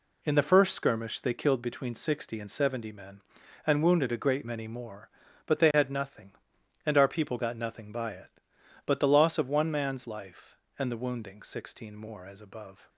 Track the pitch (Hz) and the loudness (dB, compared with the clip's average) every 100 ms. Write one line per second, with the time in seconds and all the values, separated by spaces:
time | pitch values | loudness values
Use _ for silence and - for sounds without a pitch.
0 | _ _ - 147 135 185 190 - 135 113 | _ _ 2 2 6 6 6 2 2 0
1 | 113 - 127 120 147 127 120 - 123 117 | -4 -4 -4 0 0 2 -2 -6 -6 -2
2 | - 147 - 110 104 - 139 127 110 101 | -2 -2 -4 -8 -6 0 0 0 -8 -12
3 | 98 98 _ - - - - 147 165 180 | -16 -18 _ -20 -20 -4 0 4 4 4
4 | 127 117 143 135 120 117 110 117 120 101 | 2 0 0 0 -4 -8 -6 -8 -10 -14
5 | - _ _ _ - 156 160 151 131 139 | -18 _ _ _ -2 4 4 4 0 -4
6 | 139 - 98 _ _ _ _ _ - 143 | -6 -10 -20 _ _ _ _ _ 2 4
7 | 135 - 151 120 117 120 113 - 107 113 | 4 2 -4 -2 -4 -4 -6 -6 -10 -6
8 | 117 92 - _ _ _ _ - - 139 | -6 -8 -16 _ _ _ _ -12 -2 2
9 | 139 143 160 - 131 143 160 151 139 131 | 6 6 6 2 0 0 0 -2 -4 -6
10 | 117 107 98 90 - _ _ - 127 117 | -8 -10 -12 -18 -20 _ _ -6 -4 -2
11 | 123 123 104 101 - 120 - - 107 104 | -4 -6 -10 -12 -8 -8 -8 -12 -12 -12
12 | 110 101 92 98 104 110 101 98 - | -12 -12 -14 -14 -14 -14 -14 -18 -20